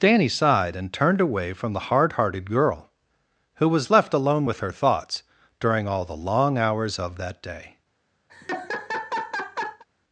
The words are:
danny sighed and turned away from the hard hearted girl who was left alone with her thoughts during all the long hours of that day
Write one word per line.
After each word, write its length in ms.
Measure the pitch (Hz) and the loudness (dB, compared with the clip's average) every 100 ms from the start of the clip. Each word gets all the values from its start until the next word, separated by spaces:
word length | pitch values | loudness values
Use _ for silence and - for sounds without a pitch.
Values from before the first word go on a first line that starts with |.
danny 260 | 196 226 131 | 6 6 4
sighed 480 | - 151 113 90 | 2 2 2 0
and 160 | 90 92 | -4 -8
turned 300 | - 147 190 | 0 2 2
away 320 | 175 104 90 | 0 0 -4
from 200 | 92 117 | -4 -4
the 180 | 98 - | -4 0
hard 220 | 127 160 | 2 2
hearted 360 | - 107 95 95 | 2 0 -2 -2
girl 400 | 117 147 78 - _ _ _ _ _ _ - | 0 0 -2 -12 _ _ _ _ _ _ 0
who 120 | 160 | 2
was 220 | 165 127 | 2 4
left 240 | 214 - | 4 4
alone 320 | 147 135 151 | 0 2 2
with 160 | 135 107 | 0 -2
her 100 | 98 | -6
thoughts 520 | - 135 90 - - _ _ _ _ | 0 2 2 -4 -12 _ _ _ _
during 300 | 117 110 101 | 0 0 0
all 160 | 98 | -4
the 100 | 87 | -4
long 420 | 78 90 110 139 131 | -6 -2 0 2 2
hours 400 | 110 110 110 98 | 0 0 -4 -4
of 200 | 90 90 | -6 -6
that 260 | 92 92 | -10 -10
day 360 | 92 82 - _ _ _ _ _ _ - - 370 - 427 - 453 - 466 453 855 392 - 440 - - _ _ | -14 -14 -16 _ _ _ _ _ _ -20 -10 -10 -6 -8 -6 -8 -4 -6 -4 -8 -8 -8 -8 -10 -20 _ _